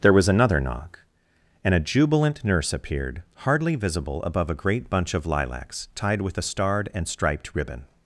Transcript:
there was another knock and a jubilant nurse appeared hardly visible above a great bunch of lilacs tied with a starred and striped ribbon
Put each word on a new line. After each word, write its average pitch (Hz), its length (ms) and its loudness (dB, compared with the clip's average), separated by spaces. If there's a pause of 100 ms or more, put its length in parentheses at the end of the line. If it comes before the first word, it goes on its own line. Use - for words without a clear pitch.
there 101 100 10
was 95 140 8
another 101 320 4
knock 64 420 -6 (600)
and 95 120 4
a 87 40 4
jubilant 147 640 2
nurse 92 300 0
appeared 69 480 -6 (140)
hardly 156 400 0
visible 82 480 -4
above 82 260 -2
a 82 60 -2
great 104 340 -2
bunch 92 240 0
of 82 140 -4
lilacs 65 680 -6
tied 104 300 -2
with 92 160 -4
a 87 40 -6
starred 101 480 -2
and 85 160 -4
striped - 460 -4
ribbon 67 320 -6 (200)